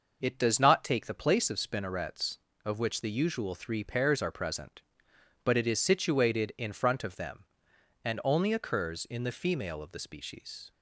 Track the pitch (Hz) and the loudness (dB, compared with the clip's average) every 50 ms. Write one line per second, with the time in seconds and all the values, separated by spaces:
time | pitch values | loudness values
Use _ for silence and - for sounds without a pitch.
0 | _ _ _ _ 123 127 - _ 123 117 110 - 131 139 160 - - - 131 113 | _ _ _ _ -4 -4 0 _ 2 4 6 8 8 8 8 6 4 0 0 0
1 | - - 107 - - 147 180 240 - - 107 - - - - 107 95 92 92 90 | 0 -6 -10 0 2 2 4 4 2 -2 -2 -4 -4 -4 -4 -4 -4 -2 -4 -4
2 | 82 78 - - - - - _ _ _ _ _ _ 107 107 107 117 107 - - | -4 -4 -4 -6 -6 -6 -6 _ _ _ _ _ _ -4 -2 0 -2 -2 -2 -2
3 | - 110 104 120 151 170 - - 107 95 90 - - - 113 110 101 - - 123 | -4 -2 0 0 0 0 0 -2 -4 -4 -4 -6 -6 -4 -4 -4 -4 -2 0 2
4 | 131 147 147 - 98 85 - - 90 80 80 - 73 - _ - _ _ _ _ | 4 4 2 2 0 -4 -4 -4 -4 -4 -4 -6 -10 -14 _ -20 _ _ _ _
5 | _ _ _ _ _ _ _ _ _ 127 120 120 113 117 113 - - - 202 190 | _ _ _ _ _ _ _ _ _ 2 2 2 2 2 0 0 2 2 2 2
6 | - - 151 135 123 117 110 110 107 98 - - 120 104 98 - - 123 127 127 | 2 0 4 4 4 4 4 0 -2 -2 -4 -8 -8 -8 -4 2 2 2 2 2
7 | - 98 - - 87 73 - - - _ _ _ _ _ _ _ _ _ _ _ | -4 -8 -8 -6 -8 -8 -8 -12 -20 _ _ _ _ _ _ _ _ _ _ _
8 | _ 117 113 101 - 135 143 165 190 208 220 226 - - - 104 87 82 82 - | _ -6 -6 -2 0 2 2 2 2 0 0 -2 -2 -2 -2 -2 -2 -4 -6 -8
9 | - - 123 120 123 123 120 - - 175 180 143 101 87 78 76 76 - - 76 | -8 -8 -6 -4 -4 -4 -6 -2 -2 -2 0 0 -2 -6 -6 -6 -8 -10 -10 -12
10 | - - - 73 - - - - _ - - - - - _ _ | -10 -10 -12 -12 -12 -12 -14 -14 _ -16 -16 -16 -18 -20 _ _